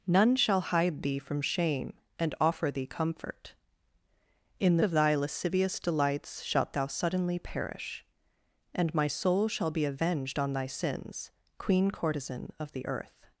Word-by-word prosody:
None 205 +8 +7
shall 215 -7 +4
hide 170 -3 +1
thee 140 -1 0
from 145 +1 -4
shame 155 -3 0 0.2
and 165 -2 -1
offer 160 -2 +2
thee 135 -2 -4
comfort! 160 +4 -5 1.0
In 180 -3 +5
the - - +4
of 200 - +3
thy 155 -1 +5
lascivious 175 +6 0
delights 145 -4 -1
shalt - - +1
thou 135 -1 0
suddenly 175 +4 0
perish, - - -6 0.7
and 170 -3 0
my 150 -2 +3
soul 190 +7 +2
shall 160 -6 -1
be 155 -1 0
avenged 145 -1 -1
on 140 0 0
thy 135 -1 -2
sins, 135 - -5 0.3
queen 195 +1 +3
courtesan 145 -8 -4
of 150 -1 -6
the 130 -1 -7
earth!" - - -7
160 Hz, 150 wpm, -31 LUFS, 140-180 Hz, 1.0 s, None